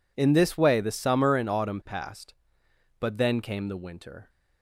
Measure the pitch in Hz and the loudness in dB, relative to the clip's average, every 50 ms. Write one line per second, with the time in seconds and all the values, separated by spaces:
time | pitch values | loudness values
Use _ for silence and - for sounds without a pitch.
0 | _ _ _ - 139 139 147 160 175 - - - 160 151 123 113 101 110 - - | _ _ _ 2 4 4 6 6 4 2 2 2 4 4 4 4 0 -2 -6 -2
1 | - 135 127 131 135 139 139 131 117 104 101 107 107 104 101 98 - - 101 92 | 0 0 2 4 4 2 2 2 0 0 0 0 -2 -2 -6 -8 -10 -10 -10 -10
2 | 71 - 110 - - - _ _ _ _ _ _ _ _ _ _ _ _ _ _ | -10 -10 -14 -18 -20 -20 _ _ _ _ _ _ _ _ _ _ _ _ _ _
3 | - 113 107 104 123 120 120 120 113 - 104 101 101 101 98 90 90 90 85 85 | -6 -6 -2 -2 0 0 0 -2 -4 -6 -6 -6 -6 -6 -6 -8 -10 -12 -14 -14
4 | - - - - 101 _ _ _ _ _ _ _ | -16 -16 -16 -18 -18 _ _ _ _ _ _ _